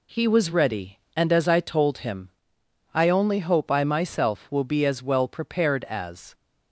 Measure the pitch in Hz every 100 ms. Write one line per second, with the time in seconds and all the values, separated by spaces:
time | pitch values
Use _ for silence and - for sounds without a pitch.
0 | _ - 233 226 170 170 139 107 92 -
1 | _ - 165 170 160 170 - 160 147 139
2 | 123 98 95 _ _ _ _ _ _ 160
3 | 170 185 208 202 170 170 - 143 143 151
4 | 175 - 120 104 - 143 131 151 143 127
5 | 127 135 127 - 151 - 156 139 - 107
6 | 87 87 - _ _ _ _